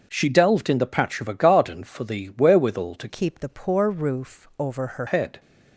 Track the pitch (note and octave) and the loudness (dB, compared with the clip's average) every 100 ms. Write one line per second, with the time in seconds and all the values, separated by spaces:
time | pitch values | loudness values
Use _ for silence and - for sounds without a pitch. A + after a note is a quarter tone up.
0 | _ - D3 C3 F3+ G#3 - C3 B2 - | _ -4 2 4 4 2 0 0 0 0
1 | B2+ - A2 G2+ D#3+ F#3 B2+ F2 F#2 - | -2 -4 -8 2 4 4 2 -8 -16 -12
2 | A2 G#2+ G2 G#2 D3 F#3+ B2 G2 F2 E2+ | -8 -6 -8 2 4 6 2 -2 -8 -10
3 | A2+ - F3 _ C#3+ - - F#3 G#3 F3+ | -14 -6 -6 _ -14 -10 -4 -2 -2 -2
4 | D3+ C3 C3 - _ - C#3+ B2+ B2+ - | -4 -4 -8 -18 _ -8 -8 -6 -10 -8
5 | B2 F3 A#2+ - _ _ _ | -4 -2 -4 -10 _ _ _